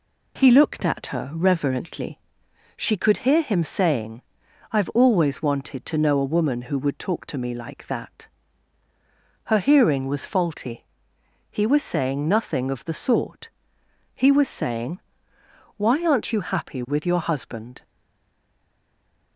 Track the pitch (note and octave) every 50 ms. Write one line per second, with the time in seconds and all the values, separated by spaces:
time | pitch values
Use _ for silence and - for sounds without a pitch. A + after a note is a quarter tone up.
0 | _ _ _ _ _ _ _ - C4+ C4 A#3 C4+ D4+ - - - - E3 - -
1 | - - - B2 B2 C3+ D3+ D#3+ E3+ F#3+ F3+ E3 - C3+ C3 B2+ E3+ - - -
2 | C3 - D#3 _ _ _ _ _ _ _ _ _ _ _ _ - - - A3 F3+
3 | - G#3+ G#3 - - B3+ C#4+ E4+ D4+ - G#3 F3 D#3+ - - - F#3+ E3+ D3 A#2
4 | G#2+ A2 A2+ A#2+ _ _ _ _ _ _ _ _ - _ - G#3+ F#3+ - - A#3+
5 | B3+ B3+ A3+ F3+ D#3 C#3+ C3 - - D3 C#3+ C#3 - - - B2+ _ - - D#3
6 | D3+ D3+ C#3+ C#3 C#3 C3+ D3+ E3+ E3 D3 A#2+ A#2+ A#2+ A2+ C#3 C3+ C3+ C#3+ C3+ _
7 | - - F3+ - - - - C3+ B2 B2 A#2+ A#2+ A#2 B2 - - - - C3 A#2+
8 | A2+ - _ - - _ _ _ _ _ _ _ _ _ _ _ _ _ _ _
9 | _ _ _ _ _ _ _ _ _ - A3 G3+ F3+ C#4 D4 C#4+ B3 E3+ C#3+ C3+
10 | C3 C3+ C#3 C#3+ - - - F#3+ F3 E3+ D3+ - - B2 A#2 - _ _ _ _
11 | _ _ _ _ _ _ _ _ _ _ _ - G#3 A3 C#4 D4 - - - D#3
12 | C3 C3 C3+ C#3 D3 D#3 G3 A3+ - - - C3 B2+ C3+ C3+ - - - D#3 -
13 | - - B3 D#3+ - - - _ - - _ _ _ _ _ _ _ _ _ _
14 | _ _ _ - - C#4 C#4 C#4+ C#4 - - - E3+ B2+ A#2 A#2 A#2 C3 F3 -
15 | _ _ _ _ _ _ _ _ _ _ _ _ _ _ _ _ G3+ A3 C4 E4
16 | F4 E4+ D4 A3+ - - - G#3+ E3+ - G3 E3+ - - - B2+ B2 B2+ C#3+ D3+
17 | - F3 F3 F3 - - D#3 C3 - _ - A2+ A2 A#2+ B2 - _ _ _ _
18 | _ _ _ _ _ _ _ _ _ _ _ _ _ _ _ _ _ _ _ _
19 | _ _ _ _ _ _ _